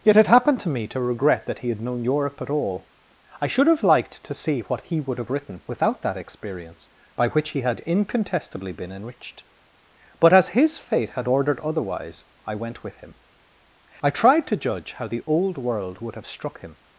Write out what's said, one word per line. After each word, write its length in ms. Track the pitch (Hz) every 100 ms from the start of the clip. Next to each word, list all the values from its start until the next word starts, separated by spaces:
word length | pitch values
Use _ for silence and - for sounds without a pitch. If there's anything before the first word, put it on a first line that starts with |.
yet 140 | 220 208
It 100 | 208
happened 320 | 247 254 262
to 80 | 170
me 180 | 131 107
to 120 | 131
regret 460 | 123 120 139 120
that 140 | - 113
he 100 | 123
had 120 | 107
known 220 | 120 123
Europe 380 | 117 143 143 -
at 80 | 127
all; 380 | 147 110 92 - _ _ _ _ -
I 80 | 143
should 200 | - 277
have 160 | 320
liked 400 | 196 143 - -
to 100 | -
see 280 | 143 - 139
what 200 | - 120
he 180 | - 160
would 180 | 131 123
have 120 | 110
written 320 | 139 - 90 -
without 340 | 120 185 247
that 160 | 113 95
experience, 720 | 85 - 107 92 82 85 - _ _
by 120 | - 120
which 220 | 156 -
he 100 | 143
had 200 | 123 110
incontestably 920 | - 180 202 240 208 175 - 95 95
been 200 | 87 92
enriched. 520 | 98 110 - - - _ _ _ _ _ _ - _
But 140 | 165
as 160 | 185 180
his 280 | 226 302 -
fate 320 | - 185 110
had 160 | - 123
ordered 320 | 131 139 139
otherwise 680 | 156 156 101 90 80 - - _
I 100 | -
went 280 | 107 117 113
with 140 | 104 -
him 200 | - - _ _ _ _ _ _ _ -
I 80 | 143
tried 380 | - 233 311 -
to 80 | 185
judge 380 | 131 95 -
how 140 | - 113
the 140 | 117 -
Old 320 | 156 190 143
World 420 | 123 110 92 90
would 160 | 113 110
have 100 | -
struck 360 | - 143 -
him. 160 | 82 80 _